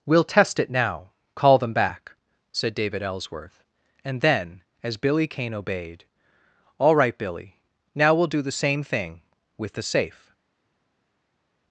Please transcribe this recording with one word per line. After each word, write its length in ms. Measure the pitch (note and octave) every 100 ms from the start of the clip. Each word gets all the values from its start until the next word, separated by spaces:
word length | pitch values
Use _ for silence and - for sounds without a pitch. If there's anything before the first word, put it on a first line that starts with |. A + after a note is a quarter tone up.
"We'll 200 | - E3
test 360 | D#3 - F#3+ -
it 120 | -
now, 400 | B2+ A2+ D#2+ D2+ _ _
call 240 | - C#3+ C3
them 140 | A#2+
back," 400 | A2+ G2 F2+ - _ _ _ _
said 220 | - A#2
David 300 | G#2+ G#2+ G2
Ellsworth; 580 | G2 F#2+ - D#2+ D2+ _ _ _ _ _
and 180 | C3+ B2+
then, 420 | D#3 B2 F2 F2 _ _
as 160 | A#2+ A2
Billy 300 | C#3 D#3 D#3+
Kane 260 | - A#2+
obeyed: 520 | G#2+ G2 F#2+ E2 F2 _ _ _ _ _ _ _ _
"All 160 | C#3+
right, 200 | D3+ B2+
Billy. 440 | - G2+ F2 G2+ _ _ _ _
Now 220 | C#3+ D3+
we'll 100 | E3
do 160 | E3+ D3+
the 100 | C3+
same 320 | - D3 C#3
thing 380 | D3 A#2 F2 E2 _ _ _ -
with 140 | G#2+
the 100 | -
safe." 440 | - D3+ A2 - _ _ _ _ _ _ _ _ _ _ _ _ _ _ _